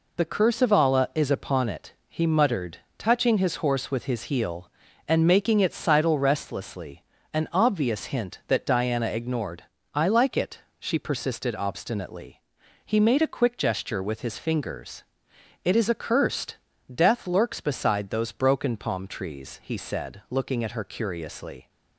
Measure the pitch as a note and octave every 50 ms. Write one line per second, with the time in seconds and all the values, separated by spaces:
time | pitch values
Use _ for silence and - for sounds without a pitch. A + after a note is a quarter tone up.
0 | _ _ _ - E3 - - - G#3+ A#3 A3+ - B3+ G#3 G#3 E3+ C#3+ C3 C3+ C3
1 | C3 - _ D#3 D3+ B2 C#3+ - - - C#3 C3 B2+ A2+ E2+ D2+ - - _ _
2 | _ _ _ - E3 E3 D#3 D#3 D3 C3+ B2 G2 F2 F2 E2 - _ _ _ _
3 | - A3 A#3+ A#3 - A#3+ A3 G3 F#3+ F3 - - - C#3+ C3+ C3 - - C#3 B2
4 | - - B2 A2+ - - C#3+ B2+ A2 F2+ E2 F2 F#2 _ _ _ _ - _ _
5 | _ - D#3+ E3 D#3+ E3+ F3+ G3+ G3 - A3 G#3 G3 E3+ - - - F3+ D3+ D3+
6 | D3 E3 D#3+ C#3 C#3 C3+ D3 - - - B2+ G2 F#2+ - - F#2 E2 D2 C#2+ -
7 | _ _ _ _ _ _ - D#3 D#3+ - - F3+ G#3+ B3 G#3 E3 C#3+ A#2+ A2 -
8 | - - - B2+ G#2 F2+ - - _ - C3+ B2 _ - B2+ B2 B2 B2 A#2+ A#2+
9 | A#2 G2 F#2 A#2 A#2+ A#2+ B2+ A#2+ G#2+ E2+ F2 E2+ - _ _ _ _ _ _ D3
10 | D#3+ F#3 A3 A3+ C4 C4+ - C#3+ G2 - - - _ _ _ _ - - - D3+
11 | _ - C#3+ - - C#3 A#2 - - B2 G#2+ F#2 G2+ G2+ F#2+ - - - A#2 G#2
12 | F#2 - F#2 F2 D2 C2 - _ _ _ _ _ _ _ _ _ _ - A3 G#3+
13 | G#3 A3 B3+ D4 D#4+ - - - A#3+ A#3+ _ - - B2 A2+ - - - G#2 F#2+
14 | F#2+ G2+ A2 - - A#2 - - - D#3+ D#3+ D#3 B2 F#2 C#2 A#1+ A#1 - - -
15 | _ _ _ _ _ _ _ - - - _ _ _ E3+ F#3+ A#3 G#3 G3+ A#3+ _
16 | - - A3+ C4+ C4 - - - - - - _ _ _ _ _ _ - B2+ A#2+
17 | E3 G3 A#3 - - F#3 F3 F#3+ A#3 A3+ - - _ D3 C3 - - B2 G#2 G#2
18 | G#2 G2 - A2 A#2 - - _ C#3 C3+ C#3 - - C3 A#2 G#2+ - A#2+ G2 F2+
19 | F#2+ F#2+ - - G2 E2+ D2 C#2 C2+ - - - _ - B2 G2 - - G#2 F2
20 | C#2+ C#2 C2 G2 _ _ B2+ C3 C3 - C3 A#2+ A#2 A2 - A#2 G2+ _ - -
21 | A2+ G2+ F2 E2 D#2+ D2 - - - E2 D2 B1+ - _ _ _ _ _ _